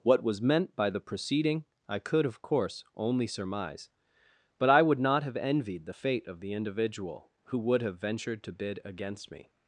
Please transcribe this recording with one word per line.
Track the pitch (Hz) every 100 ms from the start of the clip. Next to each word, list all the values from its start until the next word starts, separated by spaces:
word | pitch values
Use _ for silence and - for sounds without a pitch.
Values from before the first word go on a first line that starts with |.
What | 113 127
was | 113 104
meant | 123 156 185
by | - 104
the | 95
proceeding, | - 101 - 143 156 156 151 _ -
I | 104
could, | - 160
of | 147 -
course, | - 143 95 - -
only | - 110 127 117
surmise, | - 95 101 87 71 - _ _ _ _ _ _ _
but | 131
I | 143
would | 165 135
not | 135 143
have | 143 117
envied | 131 147 104 87
the | 80
fate | - 135 123 -
of | 87
the | 98
individual | 104 107 98 113 104 92 78 _ _
who | - 127
would | 110 123
have | 113 87
ventured | 107 110 - 110
to | -
bid | 85 101 98
against | 101 92 98 98 -
me." | 73 - _